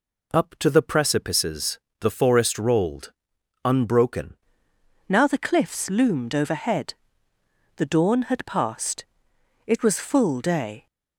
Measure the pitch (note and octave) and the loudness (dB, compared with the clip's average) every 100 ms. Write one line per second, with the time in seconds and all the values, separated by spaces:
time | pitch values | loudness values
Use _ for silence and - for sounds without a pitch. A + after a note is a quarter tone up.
0 | _ _ _ D#3+ - _ D#3 D3 - D#3 | _ _ _ -2 -2 _ 4 4 4 0
1 | D3 A2 - F2+ E2 D#2 - - _ _ | 2 -2 -2 -2 -2 -4 -8 -8 _ _
2 | - - C3 A#2+ A2+ - A2 A#2 F2 C#2+ | -4 2 4 4 2 -2 0 2 0 -6
3 | - _ _ _ _ _ B2 C3 A2 A#2+ | -16 _ _ _ _ _ 0 0 2 2
4 | A#2+ - C#2+ - _ _ _ _ _ _ | 2 -2 -12 -18 _ _ _ _ _ _
5 | _ F#3+ C#4+ C4+ - E4+ G3 - - G3 | _ 2 2 0 0 0 0 -6 -4 0
6 | C4 D3+ A#2 D3 D3 - - F3+ - - | 0 0 -2 -4 -2 -4 -2 -4 -6 -16
7 | _ _ _ _ _ _ _ - D3 D#3+ | _ _ _ _ _ _ _ -6 0 2
8 | F3+ B3 A#3+ B3+ - F#3+ A#2 A#2+ - - | 2 0 -2 -6 -4 -2 -4 -4 -8 -8
9 | - _ _ _ _ _ - A#3 A3+ - | -14 _ _ _ _ _ -4 0 2 0
10 | - C#4 G#3 B2+ F3 E3+ A2 G#2+ _ _ | 0 2 2 0 -2 -2 -4 -10 _ _
11 | _ | _